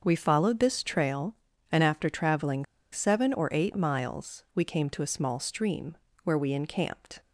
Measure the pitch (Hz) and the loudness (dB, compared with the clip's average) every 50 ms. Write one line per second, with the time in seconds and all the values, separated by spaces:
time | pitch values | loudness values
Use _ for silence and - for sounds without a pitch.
0 | - 180 165 - - 165 151 151 170 220 240 226 247 254 - - - - - 180 | 4 2 2 2 4 4 4 4 4 2 2 2 2 2 2 -2 -6 -2 0 0
1 | 147 135 139 139 143 202 - _ _ _ _ _ _ _ - 160 160 156 151 - | 0 0 0 -4 -6 -6 -8 _ _ _ _ _ _ _ 4 4 4 4 4 2
2 | - 160 - - 170 156 156 151 - 143 135 139 143 _ _ _ _ _ - - | -2 -4 -2 0 2 2 2 2 0 -2 -2 -2 -4 _ _ _ _ _ -10 -2
3 | - 202 208 214 254 269 277 - 160 - - 151 165 202 - 196 175 151 139 131 | 2 2 2 4 2 0 2 0 -2 0 2 0 0 0 0 0 0 0 0 -2
4 | 127 123 - - - - - - _ _ _ 180 170 - - 160 147 147 - - | -2 -4 -6 -8 -12 -12 -16 -18 _ _ _ -2 -2 0 0 -2 -2 -2 -2 -4
5 | 147 - - - 156 131 120 135 - - - - 214 208 165 - - - 165 - | -4 -4 -2 -2 -2 -2 -2 -4 -6 -8 -4 -2 -2 -2 -2 -4 -6 -10 -14 -16
6 | _ _ _ _ _ 180 160 151 143 135 139 139 147 - - - 165 - - _ | _ _ _ _ _ 0 0 2 2 0 0 -2 -2 -2 -2 -2 -2 -2 -4 _
7 | - - - - _ _ | -16 -20 -20 -20 _ _